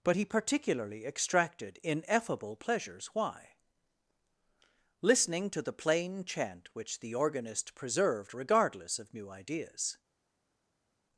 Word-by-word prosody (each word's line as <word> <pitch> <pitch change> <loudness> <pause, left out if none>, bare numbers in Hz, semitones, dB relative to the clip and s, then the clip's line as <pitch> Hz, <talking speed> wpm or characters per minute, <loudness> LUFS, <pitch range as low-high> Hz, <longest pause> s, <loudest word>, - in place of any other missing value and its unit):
But 175 0 +4
he 205 +2 +1
particularly 220 - 0
extracted 170 +3 +1
ineffable 160 - 0
pleasures 230 - -3
why 215 -1 -4 1.5
listening 200 -6 +5
to 155 -5 -3
the - - -5
plain 175 +4 +1
chant 95 - -5
which 110 - -6
the 115 -1 -9
organist 125 -6 -1
preserved 125 - +1
regardless 215 - +3
of 110 0 -16
new 105 -3 -11
ideas. 95 -1 -4
160 Hz, 105 wpm, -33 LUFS, -, 1.5 s, listening